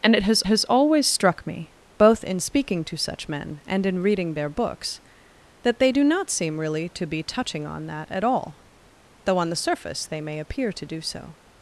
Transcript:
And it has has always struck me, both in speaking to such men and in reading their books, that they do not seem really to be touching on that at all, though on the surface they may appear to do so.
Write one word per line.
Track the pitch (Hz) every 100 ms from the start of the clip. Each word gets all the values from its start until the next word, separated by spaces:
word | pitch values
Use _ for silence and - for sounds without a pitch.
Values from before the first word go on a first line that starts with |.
And | 220
it | 208
has | 196 220
has | 185 214
always | - 247 294 311 269
struck | - 185 165 -
me, | 165 160 - _ -
both | 214 226
in | - 185
speaking | - 277 269 175
to | 156 160
such | - - -
men | 147 - 147 -
and | 190
in | 190 185
reading | 190 196 170
their | 151 147
books, | 156 226 - - - - - - - - _
that | 240 233
they | 262
do | 262
not | 285 349 381
seem | - 165 156
really | 156 156 170
to | - 165
be | 156
touching | 156 - - 156 151
on | 156 156
that | 156 156
at | 190
all, | 226 240 - - - _ - _ _ _
though | - 180
on | 170
the | 170
surface | - - - - -
they | 156
may | 151 151
appear | 156 - 240
to | - 147
do | 160
so. | - 175 - 160 _ _